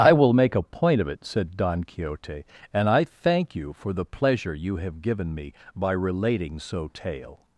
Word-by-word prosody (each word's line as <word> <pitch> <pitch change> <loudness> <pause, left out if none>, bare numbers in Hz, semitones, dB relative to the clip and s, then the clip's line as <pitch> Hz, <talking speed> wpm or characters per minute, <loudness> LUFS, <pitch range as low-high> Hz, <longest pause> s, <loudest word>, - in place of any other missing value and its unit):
I - - +11
will 140 -6 +7
make 130 0 +6
a - - +2
point 170 -4 +2
of - - 0
it," 70 - -8
said 95 -6 -3
Don 90 -3 -1
Quixote," 75 -3 -9 0.3
and 105 0 +3
I 110 - +6
thank 175 0 0
you 75 -4 -8
for 100 +5 -6
the 90 -1 -3
pleasure 120 - 0
you 95 +6 -4
have 85 -5 -8
given 95 -8 -3
me 75 -2 -10 0.2
by 95 0 -1
relating 95 -3 -1
so 80 +1 -6
tale." - - -10
95 Hz, 200 wpm, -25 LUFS, 80-115 Hz, 0.3 s, I